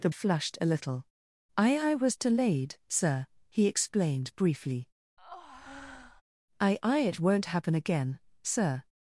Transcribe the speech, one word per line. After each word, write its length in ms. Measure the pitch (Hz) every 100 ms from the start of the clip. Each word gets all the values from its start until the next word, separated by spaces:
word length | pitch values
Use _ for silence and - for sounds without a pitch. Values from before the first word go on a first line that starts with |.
The 80 | 170
flushed 480 | - 208 160 - -
a 40 |
little. 400 | 165 160 139 127 - _ _ _ _ -
"I 360 | 220 294 302
I 20 |
was 200 | 294 254
delayed, 640 | - 247 233 247 143 135 - _
sir," 380 | - 170 135 135 - -
he 180 | - 202
explained 640 | - - 208 165 135 131 -
briefly. 500 | 185 147 139 123 127 _ _ _ - 349 302 262 262 277 277 - - - _ _ _ _
"I 200 | 202 202
I 180 | 220 285
it 200 | 240 170
won't 260 | 170 202 -
happen 300 | 170 165 160
again, 420 | - 160 131 135 - -
sir." 400 | - - 180 131 - _